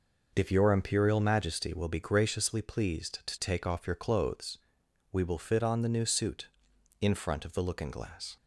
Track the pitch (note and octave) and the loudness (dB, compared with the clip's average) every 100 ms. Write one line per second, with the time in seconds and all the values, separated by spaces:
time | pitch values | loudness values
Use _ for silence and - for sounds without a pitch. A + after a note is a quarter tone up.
0 | _ _ _ - F#2+ F#2+ G#2 G2 - G2+ | _ _ _ -2 2 4 6 4 2 2
1 | G#2 G#2+ G#2+ G#2+ F2 - - D#2+ E2 E2 | 4 4 4 2 0 -6 -6 -4 -2 -4
2 | - G#2 A2 - - A2 - - G2+ E2 | 2 2 2 0 -2 -4 -4 -2 -2 -2
3 | - - - - - F2 F#2 F2 - F2 | -6 -10 -12 -8 -2 -2 -2 -4 -4 -6
4 | - A2 C2+ - - - _ _ _ _ | 0 2 2 -2 -12 -14 _ _ _ _
5 | _ F#2+ F2 E2 - A2 A2+ A#2 A#2 A#2 | _ -2 0 -2 0 0 2 0 2 0
6 | A2+ - G#2 - - _ _ _ _ _ | 0 0 -2 -4 -16 _ _ _ _ _
7 | G#2 G2+ - D2 E2 - F2+ E2+ D2 B1 | 2 2 0 -4 -2 -2 -2 -2 -6 -6
8 | G#1+ - - - | -10 -12 -14 -14